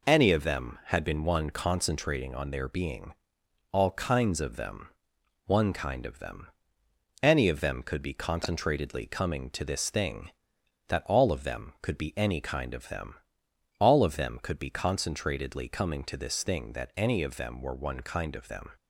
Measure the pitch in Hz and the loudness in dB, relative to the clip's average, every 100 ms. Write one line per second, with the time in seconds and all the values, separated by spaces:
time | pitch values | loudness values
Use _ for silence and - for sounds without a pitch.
0 | - 156 113 80 73 69 60 - - 87 | 6 8 8 6 2 -2 -4 -12 -2 0
1 | 76 76 78 85 76 - 87 90 - 76 | 2 0 2 2 0 -2 0 0 0 -2
2 | - 69 65 64 71 67 65 90 85 57 | -2 -4 -4 -6 -6 -4 -4 -2 -4 -4
3 | - - _ _ _ _ _ 95 95 - | -12 -18 _ _ _ _ _ 4 4 2
4 | - 123 113 80 69 58 50 50 - _ | 2 4 4 0 -4 -6 -8 -10 -18 _
5 | _ _ _ _ - 101 104 87 71 64 | _ _ _ _ 0 2 2 0 -6 -6
6 | 60 - 50 50 - _ _ _ _ _ | -8 -10 -12 -12 -18 _ _ _ _ _
7 | _ - 139 160 98 76 76 64 - 76 | _ 0 4 6 6 4 0 -2 -6 -6
8 | 69 - - 82 - 85 82 73 71 - | -6 -6 -2 -2 0 -2 -2 -2 -4 -6
9 | 57 - 92 71 65 - 73 69 - 107 | -8 -4 -2 -2 -6 -8 -4 -4 -2 -2
10 | 92 53 - _ _ _ _ _ _ 85 | -2 -6 -14 _ _ _ _ _ _ -2
11 | - 107 127 69 67 57 53 _ - 78 | 4 6 6 4 -2 -6 -10 _ -6 -4
12 | 76 - 104 82 - 69 64 62 - 50 | -4 0 0 0 -2 -6 -4 -8 -8 -10
13 | 52 - _ _ _ _ _ _ 107 147 | -10 -14 _ _ _ _ _ _ 6 8
14 | 92 76 64 60 - 78 67 - 90 98 | 6 2 -4 -4 -6 -6 -6 -2 0 0
15 | - 73 - 69 67 67 62 - 92 71 | -2 -4 -2 -2 -4 -6 -8 -4 -2 -2
16 | - 67 67 - - 85 55 60 62 - | -6 -8 -6 -4 -2 -2 -4 -8 -8 -2
17 | 113 110 69 64 62 62 65 64 71 64 | 0 0 -2 -4 -8 -8 -8 -6 -6 -6
18 | - 85 82 - - 50 - - | -6 -4 -4 -8 -10 -12 -12 -18